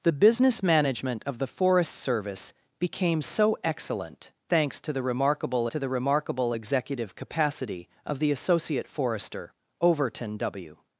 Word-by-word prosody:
The 170 - +5
business 230 - +5
management 135 - +2
of 140 -4 -3
the 135 - -1
Forest 180 +2 +2
Service 105 -6 -4 0.3
became 175 -2 0
so 215 +7 +2
excellent, 95 - -5 0.2
thanks 155 -5 +2
to 150 - -4
the 135 -2 -2
remarkable 125 -1 +1
to 150 +6 -3
the 135 -1 -3
remarkable 130 -2 0
executive 120 -2 -3
capacity 135 - -3 0.2
of 145 -2 -4
the 150 -1 +2
Associate 155 +1 0
Forester, 115 -9 -4 0.3
Overton 125 -10 +1
W. 85 -8 -6
140 Hz, 135 wpm, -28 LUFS, 120-160 Hz, 0.3 s, The